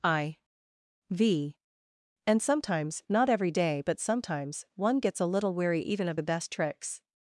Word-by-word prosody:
I 155 -2 +2 0.7
V 175 -8 +2 0.7
And 215 +1 +5
sometimes, 180 - 0
not 230 +6 +4
every 200 -7 +3
day 155 -5 +1
but 170 - 0
sometimes, 155 - -3
one 220 +7 +2
gets 215 -7 -1
a 180 - +2
little 195 +2 +1
weary 175 -2 +1
even 200 -2 -1
of 165 - -5
the 160 - -2
best 165 +1 -2
tricks. 155 -4 -3
175 Hz, 160 wpm, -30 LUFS, 155-210 Hz, 0.7 s, And